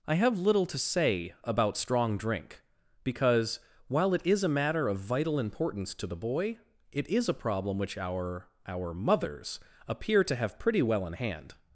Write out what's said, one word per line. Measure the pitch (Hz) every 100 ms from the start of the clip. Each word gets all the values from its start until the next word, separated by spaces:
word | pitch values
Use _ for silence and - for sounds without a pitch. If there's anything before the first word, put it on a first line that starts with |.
| -
I |
have | 165 240 208
little | 190 208
to | 185 131
say | - 180 147 95 85 -
about | - 113 107 -
strong | - 123 117 101
drink, | 107 98 - - _ _ _ _
because, | 131 120 127 120 113 - - - -
while | 135 190
it | 180
is | 170 202
a | 185
matter | 143 147 160 127
of | 98
vital | 98 127 160 147
importance | 107 - 165 101 92
to | - 90
the |
boy, | 85 113 139 208 226 _ _ _
it | 139 143
is | 226 233
a |
problem | 156 117 95 98 98
which | 98 98
our | 90 92 90 90 - _
our | - 92 87
mothers | 85 117 202 80 71 - - - - -
appear | - - 214
to | 180
have | 120 110 -
pretty | - 220
well | 113 107
in | 90
hand. | 85 120 78 69 - _